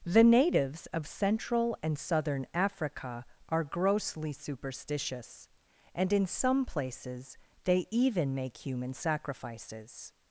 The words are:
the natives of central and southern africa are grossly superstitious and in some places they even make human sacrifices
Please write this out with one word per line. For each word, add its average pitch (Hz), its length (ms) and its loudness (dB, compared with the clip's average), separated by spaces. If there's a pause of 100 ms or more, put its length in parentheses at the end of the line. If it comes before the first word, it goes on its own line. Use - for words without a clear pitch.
the 185 200 6
natives 233 640 4
of 156 180 -4
central 233 760 0
and 156 140 0
southern 143 580 -2
africa 143 680 -4 (260)
are 160 140 2
grossly 175 720 0
superstitious - 1120 -6 (460)
and 185 180 0
in 202 140 4
some 254 400 2
places 127 720 -6 (280)
they 180 260 4
even 208 420 2
make 131 240 -4
human 127 360 -4
sacrifices 120 1160 -6 (200)